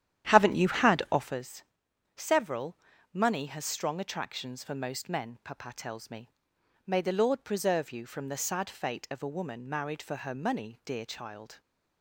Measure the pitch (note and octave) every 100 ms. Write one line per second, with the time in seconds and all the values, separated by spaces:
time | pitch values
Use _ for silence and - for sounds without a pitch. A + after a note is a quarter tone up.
0 | _ _ - G#3+ G3 - F3+ - B3 E3+
1 | - C#3+ - B2+ B2+ - _ _ _ _
2 | _ - - D#4 F#3 A#2+ C#3+ - _ _
3 | _ F3+ A#3 D#3 C#3 D3+ - - D#3+ D#3+
4 | - E3 - - C3 B2+ - C3+ B2+ C3
5 | - E3+ A2+ A#2+ - C#3 B2 - B2 A2+
6 | - A2+ A#2 _ _ _ _ _ - F#3
7 | F3+ F#3 A#3 C4+ - G3+ G3 F3 - A#2
8 | A#2 - C#3 C#3 - F#3 G3 - C#3 A#2+
9 | - C#3 C#3+ D3 C#3 A#2 B2+ D3+ D3 D3+
10 | - C#3 C#3+ C3 F#3+ A#3+ G#2+ A#2 - B2
11 | A#2 - A2+ G#2 A2 - _ _ _ _